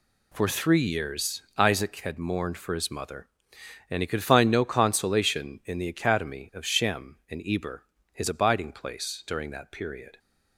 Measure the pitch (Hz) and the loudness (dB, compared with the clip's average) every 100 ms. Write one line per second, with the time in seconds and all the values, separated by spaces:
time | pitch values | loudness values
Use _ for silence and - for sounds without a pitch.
0 | _ _ _ - 101 - 160 165 113 82 | _ _ _ 0 0 2 4 4 4 -2
1 | 73 73 - - _ - 104 98 104 - | -4 -4 -6 -6 _ 4 4 4 0 -4
2 | 92 80 85 90 87 82 - 82 - 73 | -8 -4 -2 0 -2 -4 -6 -4 -4 -6
3 | 67 69 - _ _ - - - _ 92 | -10 -12 -16 _ _ -20 -20 -20 _ -2
4 | 90 110 - 127 113 117 120 123 110 - | 0 -2 6 8 8 4 2 4 4 4
5 | 95 104 101 76 71 67 - 87 87 82 | 2 2 2 -2 -8 -12 -8 -6 -6 -2
6 | 120 107 78 67 69 92 - - 113 73 | 0 0 -2 -10 -14 -12 -2 0 0 -4
7 | 65 71 _ 80 87 104 71 64 _ _ | -12 -20 _ -10 -2 -2 -4 -12 _ _
8 | _ - 92 80 107 113 80 - 67 60 | _ -8 -6 2 2 2 -4 -10 -12 -8
9 | - - - 80 76 69 - - 85 65 | -10 -10 -6 -6 -6 -10 -14 -10 -8 -8
10 | 60 - _ _ _ | -16 -20 _ _ _